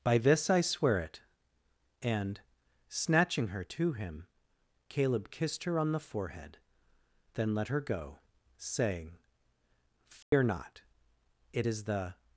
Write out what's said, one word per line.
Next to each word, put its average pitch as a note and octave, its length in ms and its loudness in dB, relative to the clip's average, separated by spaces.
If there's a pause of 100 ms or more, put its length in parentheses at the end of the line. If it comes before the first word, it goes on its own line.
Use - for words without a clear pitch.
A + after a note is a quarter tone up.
By A#2+ 140 4
this C3+ 320 4
I F#3 120 6
swear C3 360 2
it," E2 240 -6 (800)
and, G2+ 400 0 (480)
snatching D#3+ 600 2
her F#2 140 -4
to E3 300 -2
him, F2 360 -8 (600)
Caleb B2+ 420 0
kissed - 360 -6
her E3+ 120 0
on D#3 140 2
the D#3 80 -2
forehead, D#2+ 600 -8 (760)
then A2 180 0
let G#2+ 140 0
her C#3+ 140 -2
go, E2 380 -6 (380)
saying, F2 600 -4 (920)
"Fear - 360 0
not. - 400 -2 (680)
It A#2 160 -2
is G#2+ 200 -2
the F#2+ 320 -4 (200)